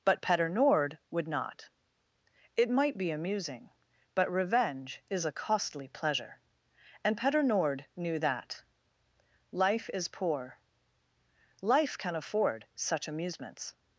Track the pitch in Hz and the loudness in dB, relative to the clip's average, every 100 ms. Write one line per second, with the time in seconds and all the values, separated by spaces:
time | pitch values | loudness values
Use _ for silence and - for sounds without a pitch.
0 | - 175 - 170 165 190 277 175 143 156 | 2 2 2 2 2 4 4 4 2 -4
1 | _ 170 160 147 123 - - _ _ _ | _ -4 -2 -4 -4 -10 -20 _ _ _
2 | _ _ _ _ _ - 233 247 294 190 | _ _ _ _ _ 0 2 4 2 0
3 | 180 151 170 202 165 120 - _ _ _ | -2 0 -2 -4 -6 -10 -16 _ _ _
4 | _ - 180 180 180 233 196 135 131 - | _ 0 2 0 2 2 2 -2 -10 -14
5 | _ 190 165 - - 214 - 147 135 - | _ -2 -2 -6 0 0 0 -8 -12 -4
6 | 156 131 110 - _ _ _ _ - - | -2 -2 -6 -18 _ _ _ _ -20 -4
7 | 208 214 247 302 277 208 151 139 - - | -2 0 2 2 4 4 2 -2 -8 -6
8 | 170 160 147 123 - - _ _ _ _ | -4 0 0 -2 -6 -16 _ _ _ _
9 | _ _ _ _ _ 180 185 226 - 190 | _ _ _ _ _ 0 2 2 -2 -6
10 | 170 - 180 143 127 - _ _ _ _ | -6 -4 -2 -2 -6 -16 _ _ _ _
11 | _ _ _ _ _ _ 196 269 302 - | _ _ _ _ _ _ 4 4 4 -2
12 | 185 165 - 208 180 113 - - - 160 | -4 -4 -2 2 2 0 -12 -8 -2 -2
13 | - 151 175 165 107 - - - _ | -2 -4 -4 -6 -12 -10 -14 -16 _